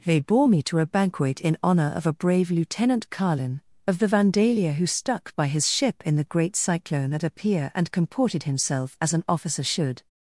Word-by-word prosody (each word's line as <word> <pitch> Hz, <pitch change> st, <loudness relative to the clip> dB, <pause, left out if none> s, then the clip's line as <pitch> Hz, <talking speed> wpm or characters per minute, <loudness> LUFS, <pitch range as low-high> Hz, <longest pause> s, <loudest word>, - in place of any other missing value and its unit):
They 165 Hz, -4 st, +3 dB
bore 235 Hz, -, +4 dB
me 190 Hz, -, +5 dB
to 165 Hz, -, 0 dB
a 160 Hz, -, +2 dB
banquet 170 Hz, -5 st, -1 dB
in 160 Hz, -2 st, 0 dB
honor 170 Hz, -5 st, +3 dB
of 170 Hz, -, -6 dB
a 160 Hz, -, +2 dB
brave 180 Hz, +2 st, +1 dB
lieutenant 220 Hz, +8 st, 0 dB
Carlin, 140 Hz, -8 st, -2 dB, 0.3 s
of 195 Hz, -3 st, 0 dB
the 220 Hz, -, +3 dB
"Vandalia" 205 Hz, -3 st, +3 dB
who 175 Hz, +4 st, 0 dB
stuck 245 Hz, +8 st, -3 dB
by 155 Hz, -3 st, 0 dB
his 145 Hz, -1 st, +2 dB
ship 265 Hz, -6 st, +1 dB
in 155 Hz, -1 st, +1 dB
the 150 Hz, -, +1 dB
great 170 Hz, +5 st, -1 dB
cyclone 160 Hz, -6 st, -1 dB
at 150 Hz, +2 st, -4 dB
Apia 165 Hz, -2 st, -2 dB
and 175 Hz, -2 st, -1 dB
comported 180 Hz, -, -1 dB
himself 135 Hz, -2 st, -2 dB
as 160 Hz, 0 st, +2 dB
an 165 Hz, +1 st, -1 dB
officer 160 Hz, -4 st, -1 dB
should. 130 Hz, -, -2 dB
170 Hz, 200 wpm, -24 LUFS, 150-195 Hz, 0.3 s, me